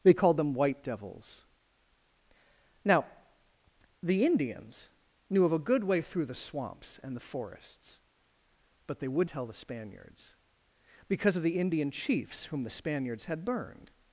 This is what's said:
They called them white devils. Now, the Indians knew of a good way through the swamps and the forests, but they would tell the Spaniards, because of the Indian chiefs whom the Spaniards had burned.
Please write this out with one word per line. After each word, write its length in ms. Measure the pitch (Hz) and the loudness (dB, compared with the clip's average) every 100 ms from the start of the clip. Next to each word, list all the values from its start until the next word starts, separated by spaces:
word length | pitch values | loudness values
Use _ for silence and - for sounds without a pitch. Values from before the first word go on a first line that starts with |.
They 100 | 190 | 8
called 240 | 180 185 156 | 8 6 4
them 160 | 151 | 2
white 300 | 127 143 135 | 2 2 2
devils. 600 | - 107 101 90 - - _ _ _ _ _ _ _ _ _ _ _ _ _ _ | -6 -6 -8 -14 -16 -20 _ _ _ _ _ _ _ _ _ _ _ _ _ _
Now, 220 | 202 170 - - _ _ _ _ _ _ _ _ | 4 4 4 -18 _ _ _ _ _ _ _ _
the 240 | 170 190 | 0 4
Indians 640 | 294 294 127 - 110 - - _ _ _ _ | 4 4 0 -4 -14 -18 -20 _ _ _ _
knew 160 | 190 | 4
of 80 | 175 | 4
a 60 | 160 | 2
good 240 | 147 254 | 2 2
way 180 | 196 180 | 4 0
through 240 | - 180 | 0 -4
the 100 | 139 | -4
swamps 640 | 123 - 147 113 90 - - | -6 -8 -6 -8 -10 -16 -14
and 120 | 135 | -10
the 40 | 120 | -10
forests, 800 | - 135 104 - - - - - _ _ _ _ _ _ _ _ - | -8 -8 -8 -12 -20 -20 -20 -20 _ _ _ _ _ _ _ _ -12
but 120 | 143 | -8
they 80 | 131 | -4
would 220 | 139 180 | -2 -2
tell 200 | 147 120 | -4 -8
the 60 | |
Spaniards, 840 | 107 - 120 107 - - - - _ _ _ _ _ _ - _ | -10 -12 -10 -10 -14 -20 -20 -20 _ _ _ _ _ _ -20 _
because 300 | 190 208 180 | 2 2 4
of 60 | |
the 160 | 165 180 | 0 2
Indian 320 | 180 160 143 | 0 0 0
chiefs 560 | - - 196 - - - | -2 0 0 -2 -12 -8
whom 160 | 147 | -6
the 60 | 117 | -6
Spaniards 560 | - 160 147 127 113 | -6 -4 -4 -4 -6
had 200 | - 160 | -6 -6
burned. 460 | 196 247 120 - - _ _ | -4 -4 -6 -14 -20 _ _